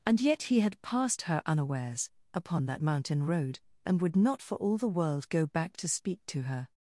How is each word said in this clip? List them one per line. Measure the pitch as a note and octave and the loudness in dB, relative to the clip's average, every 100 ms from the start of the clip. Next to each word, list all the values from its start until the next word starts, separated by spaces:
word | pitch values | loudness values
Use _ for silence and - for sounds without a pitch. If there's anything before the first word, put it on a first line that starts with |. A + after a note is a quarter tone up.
And | - A3+ | 4 4
yet | C#4 D#4 | 4 2
he | - A#3+ | 2 4
had | G#3 - | 4 -2
passed | - B3 B3+ - | -4 -2 0 -2
her | - D3+ | 0 -2
unawares, | - D#3 C#3 C3+ B2 A#2+ - - _ | 0 0 0 -2 -4 -6 -8 -12 _
upon | F3 - E3+ | -8 -4 -2
that | C3 C3 | -2 0
mountain | D3+ D3 - D3 C#3+ | 0 0 0 -2 0
road, | E3+ C3 C3 - - | 0 -2 -6 -16 -10
and | - F3+ | -2 2
would | F3+ | 4
not | F#3 A3+ C4+ | 4 4 2
for | - - | -6 -4
all | G3+ G#3+ | -2 0
the | A#3 | 0
world | F3 D#3+ C#3+ - | 0 0 -2 -2
go | E3 D#3 | 0 0
back | E3 E3 - | -2 -4 -6
to | E3+ | -4
speak | - G3+ F3+ - | -4 -4 -6 -6
to | D3 | -6
her. | C3 C3 C3 _ | -4 -6 -8 _